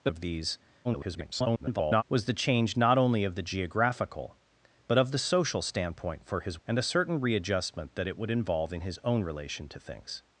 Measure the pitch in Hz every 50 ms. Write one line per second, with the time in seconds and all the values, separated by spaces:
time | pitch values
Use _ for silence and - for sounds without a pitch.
0 | _ 90 82 82 87 87 82 80 78 - - - _ _ _ _ _ 123 113 -
1 | - 101 85 85 76 - - - 127 117 117 - - 131 107 101 85 76 110 110
2 | - _ 131 127 101 - 113 - - 143 127 120 113 107 - 123 120 117 127 131
3 | 127 123 120 107 101 98 87 95 87 - - 95 92 85 - 107 113 123 123 -
4 | 123 - - 78 62 - - _ _ _ _ _ _ - _ _ _ - 117 127
5 | 131 131 139 131 - - 175 180 165 - - 98 - - - 104 90 87 85 -
6 | - 87 78 76 - - 101 87 - 98 85 85 _ - 113 123 127 - - 175
7 | 180 175 170 147 127 120 113 104 87 95 98 92 - - - 85 78 73 _ -
8 | 92 95 87 - 113 107 113 120 110 95 85 80 80 82 90 82 87 95 87 -
9 | - 120 120 113 98 82 76 73 73 71 - - 76 69 - 69 - - 60 53
10 | - - - - _ _ _ _